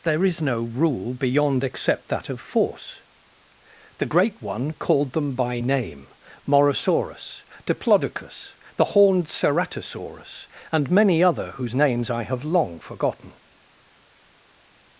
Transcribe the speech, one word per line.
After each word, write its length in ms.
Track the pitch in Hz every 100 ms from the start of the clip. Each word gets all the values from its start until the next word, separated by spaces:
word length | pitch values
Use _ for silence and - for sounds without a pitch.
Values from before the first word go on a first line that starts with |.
"There 220 | 170 156
is 160 | 190 170
no 220 | 147 117
rule 500 | 117 117 160 110 107
beyond 500 | 127 127 135 147 131
except 440 | 131 - - 139 -
that 200 | 120 -
of 120 | 127
force. 600 | - 233 143 - - - _ _ _ _ _ _ - - - -
The 80 | 131
Great 340 | 165 220 -
One 320 | 104 104 143
called 400 | 160 - 147 143
them 220 | 160 147
by 260 | 127 123 123
name, 540 | 120 139 95 - - - - - -
Morosaurus, 960 | 143 143 143 - 156 90 - - - - -
Diplodocus, 920 | - 160 240 202 139 - - - - - - -
the 80 | -
Horned 300 | 202 202 185
Ceratosaurus, 1200 | 160 - 160 147 180 - - 107 87 82 - - - - -
and 180 | 160 135
many 320 | 185 214 160
other 300 | 180 120 90
whose 240 | - 120
names 340 | 123 143 120 120
I 140 | 120
have 220 | 101 127
long 340 | 151 175 110 85
forgotten. 540 | - 107 143 - 78 - _ _ _ _ _ _ _ _ _ _ _ _ _ _ _